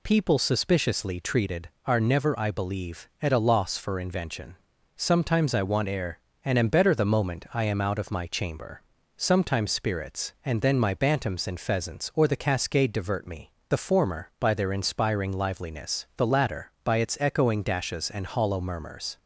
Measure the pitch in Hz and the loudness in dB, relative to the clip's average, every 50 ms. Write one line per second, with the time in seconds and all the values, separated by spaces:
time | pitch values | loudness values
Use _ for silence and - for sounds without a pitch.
0 | _ - 214 214 - - 156 131 - - 127 - - - 180 160 - 127 104 - | _ 2 2 2 4 4 2 2 4 0 0 -2 4 2 2 4 4 0 -2 -2
1 | - 98 90 87 - - - 127 101 87 87 85 82 - _ _ _ - 123 117 | -4 -4 -4 -4 -6 0 0 0 0 0 -4 -6 -8 -12 _ _ _ 2 2 4
2 | 110 117 131 143 135 151 127 107 107 107 95 - 95 90 98 95 90 85 82 - | 4 4 2 2 2 0 0 0 -2 -2 -2 -2 -4 -4 -4 -4 -4 -6 -8 -12
3 | - _ _ _ - 143 131 117 107 120 117 104 95 - - - - - 95 92 | -14 _ _ _ 0 2 2 4 6 6 4 4 4 0 -6 -8 -4 -4 -4 -4
4 | 90 92 87 92 85 80 - - 67 67 90 _ _ _ _ _ _ _ _ - | -4 -4 -4 -6 -6 -6 -10 -10 -12 -14 -16 _ _ _ _ _ _ _ _ -8
5 | - - 175 175 165 - 165 165 160 131 117 107 98 95 104 107 107 95 98 95 | 0 2 2 2 4 2 2 2 2 2 2 0 2 2 0 0 0 -2 -4 -4
6 | 90 87 82 _ _ _ _ _ _ 139 127 123 117 110 - 165 190 196 156 - | -4 -6 -8 _ _ _ _ _ _ 0 2 2 2 4 4 4 4 4 4 4
7 | 104 101 110 110 98 90 87 85 - - - 117 110 107 104 101 101 101 104 107 | 2 2 4 2 2 0 -4 -6 -10 -8 -4 -2 -2 0 0 0 0 -2 -2 -2
8 | 101 - 107 90 87 85 - - 104 85 78 78 - - - - _ _ _ _ | -4 -4 -4 -6 -4 -6 -6 -4 -4 -6 -6 -10 -12 -14 -14 -18 _ _ _ _
9 | _ _ _ - - - 185 190 185 - 139 117 107 - - - - 117 92 82 | _ _ _ -8 0 2 4 4 4 2 2 0 2 0 -4 -4 -2 -4 -4 -4
10 | 71 - - - - - _ _ _ 139 123 110 139 135 139 127 113 101 95 - | -6 -8 -10 -10 -10 -10 _ _ _ -2 -2 2 2 2 4 4 2 2 2 2
11 | 135 139 151 139 - 110 92 87 - - 90 85 - - 107 92 85 90 78 - | 2 0 0 0 0 -4 -4 -2 -4 -6 -6 -6 -2 -2 -2 -2 -2 -6 -10 -10
12 | - - _ 156 156 135 139 - - 143 135 123 - - - 139 135 123 101 110 | -12 -6 _ 0 2 2 2 0 0 -2 0 0 -2 0 2 2 2 2 0 -4
13 | 90 101 101 87 - 87 82 - - _ _ _ _ _ 151 - - - 190 190 | -2 -2 -4 -4 -4 -10 -12 -12 -14 _ _ _ _ _ -2 -2 2 2 2 4
14 | 151 98 85 78 - - _ _ 123 113 107 92 101 95 98 98 92 - - - | 4 2 0 -4 -8 -14 _ _ 0 0 2 2 0 0 0 -2 -2 -4 -2 0
15 | 113 110 110 101 95 95 95 95 98 95 92 - 92 82 78 73 - - - - | 0 2 2 0 0 -2 -2 -2 -2 -2 -2 -4 -6 -8 -8 -10 -8 -8 -8 -8
16 | - _ _ - 131 113 131 139 135 - - 71 - - _ _ _ 123 113 113 | -8 _ _ 0 2 2 4 2 2 0 -2 -8 -10 -14 _ _ _ 0 2 2
17 | 113 - - - 143 143 - - 135 120 110 104 98 - 95 90 - - 92 80 | 2 0 0 0 0 0 2 4 4 4 2 2 0 0 -2 -2 -2 -4 -6 -6
18 | - - - 101 95 90 - 123 110 101 98 95 92 92 90 82 76 - - - | -6 -6 -6 -6 -6 -4 0 0 2 2 0 0 -2 -4 -6 -6 -8 -10 -12 -10
19 | - - - _ _ | -12 -12 -12 _ _